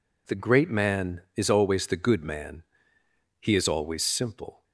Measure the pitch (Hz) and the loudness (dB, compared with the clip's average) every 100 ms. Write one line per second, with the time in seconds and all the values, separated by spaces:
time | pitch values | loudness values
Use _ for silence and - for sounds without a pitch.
0 | _ _ - 101 104 127 165 107 104 98 | _ _ -10 -8 4 4 4 0 0 0
1 | 92 87 _ - 104 104 98 95 - 90 | -4 -8 _ -4 2 4 4 0 -2 -2
2 | 120 104 76 76 73 80 _ _ _ _ | 2 0 0 -8 -10 -14 _ _ _ _
3 | _ _ _ _ - 98 92 78 78 80 | _ _ _ _ 0 2 2 -2 -4 -4
4 | - - 123 - - _ _ | -2 -2 -4 -8 -18 _ _